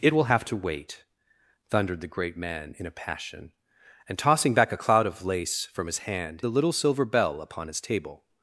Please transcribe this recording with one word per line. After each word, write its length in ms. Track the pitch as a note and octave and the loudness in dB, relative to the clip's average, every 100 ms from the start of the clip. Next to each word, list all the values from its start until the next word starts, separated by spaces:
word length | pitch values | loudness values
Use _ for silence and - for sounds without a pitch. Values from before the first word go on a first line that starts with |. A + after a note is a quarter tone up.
"It 120 | D3 | 4
will 200 | D#3 B2 | 4 4
have 140 | A#2 | 2
to 100 | - | 2
wait!" 480 | G#2+ F2+ D2 - - _ _ _ _ _ _ _ | -4 -4 -6 -10 -18 _ _ _ _ _ _ _
thundered 320 | A2 G2 F2 | 0 0 -4
the 80 | E2+ | -6
great 300 | - F2 E2 | -6 -6 -6
man 360 | F2 D#2+ D2+ - | -8 -8 -10 -10
in 80 | |
a 60 | F2+ | -12
passion, 600 | - - D#2 - E2 D#2 _ _ _ _ _ - | -10 -10 -8 -10 -14 -18 _ _ _ _ _ -10
and 100 | G2 | 0
tossing 360 | C#3+ D3+ C#3+ | 4 4 6
back 180 | A#2+ A2+ | 6 4
a 60 | - | 2
cloud 280 | - A2 | 4 4
of 200 | G#2+ F2+ | 4 -2
lace 400 | F#2+ F#2 E2 - | -4 -2 -2 -6
from 220 | - - E2+ | -6 -8 -6
his 200 | - - | -6 -6
hand, 340 | F#2 D#2+ E2 | -6 -6 -6
the 100 | A#2+ | 0
little 220 | B2 E3 | 2 2
silver 320 | - D3 C3+ | 2 0 2
bell 360 | A#2+ A#2+ F2+ D2 | 2 2 2 -2
upon 280 | D#2 - E2 | -10 -10 -8
his 120 | - | -10
table. 460 | - G#2+ D2+ D2 _ _ | -4 -4 -4 -16 _ _